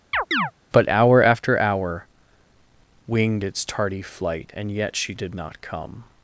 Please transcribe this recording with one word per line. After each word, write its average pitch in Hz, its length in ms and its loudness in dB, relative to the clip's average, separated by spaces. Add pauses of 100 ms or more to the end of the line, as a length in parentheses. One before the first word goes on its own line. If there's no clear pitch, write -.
(720)
But - 160 6
hour 120 340 6
after 117 360 4
hour 95 480 -2 (1000)
winged 110 380 0
its 98 220 -4
tardy 98 380 -2
flight 85 520 -6
and 104 200 -6
yet 104 200 -2
she - 200 -6
did 95 200 -8
not 82 280 -10
come. - 420 -10 (200)